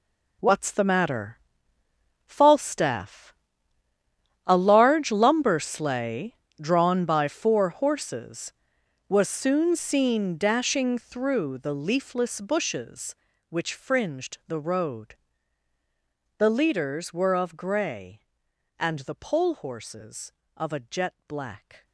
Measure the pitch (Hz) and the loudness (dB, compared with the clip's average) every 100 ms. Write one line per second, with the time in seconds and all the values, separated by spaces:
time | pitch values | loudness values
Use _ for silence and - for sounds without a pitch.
0 | _ _ _ _ 185 196 - - 196 185 | _ _ _ _ 2 2 2 0 2 2
1 | 165 123 104 - _ _ _ _ _ _ | 0 -2 -8 -14 _ _ _ _ _ _
2 | _ _ _ - 285 294 - - 156 113 | _ _ _ 6 8 8 2 -2 -2 -2
3 | - - - _ _ _ _ _ _ _ | -8 -20 -20 _ _ _ _ _ _ _
4 | _ _ _ _ - 180 190 208 247 311 | _ _ _ _ 2 4 6 8 8 4
5 | 285 202 233 320 262 160 - - 151 123 | 0 4 4 4 2 0 -4 -6 -4 -2
6 | 117 113 214 _ _ - 151 175 175 185 | -4 -6 -10 _ _ -14 0 4 4 2
7 | 170 156 143 - 226 220 185 - 277 294 | 2 0 0 -2 0 2 0 0 -2 -2
8 | - 120 117 - - _ _ _ _ _ | -6 -10 -12 -16 -16 _ _ _ _ _
9 | _ 202 185 - 269 285 339 339 - 277 | _ 2 2 0 0 2 2 0 0 0
10 | 254 226 196 160 208 233 247 285 254 247 | 2 0 -2 0 0 0 0 0 0 -2
11 | - 247 269 262 147 131 147 143 151 262 | -8 -6 -2 -2 -2 -6 -6 -4 -2 -2
12 | - 247 240 - 202 320 - 139 117 - | -4 -6 -4 -6 -4 -2 -2 -8 -10 -14
13 | - - _ _ _ 165 - - - 262 | -14 -16 _ _ _ -6 -6 -12 -2 -2
14 | 196 131 - - - 160 151 185 165 113 | 0 -8 -14 -18 -8 -8 -4 -2 -4 -8
15 | 107 - _ _ _ _ _ _ _ _ | -14 -20 _ _ _ _ _ _ _ _
16 | _ _ _ _ 214 226 320 214 139 147 | _ _ _ _ 0 2 0 0 -4 -6
17 | 175 170 190 180 180 156 180 208 190 110 | -8 -2 0 0 -2 -8 -4 -2 -4 -8
18 | 92 107 _ _ _ _ _ _ 165 156 | -14 -20 _ _ _ _ _ _ -4 -4
19 | 131 - - 311 359 311 139 120 - 107 | -8 -12 -2 0 0 -2 -10 -12 -14 -16
20 | 110 120 - _ _ _ 156 147 120 - | -16 -16 -18 _ _ _ -6 -6 -6 -4
21 | 180 _ _ 147 131 95 _ - _ | -4 _ _ -10 -10 -14 _ -20 _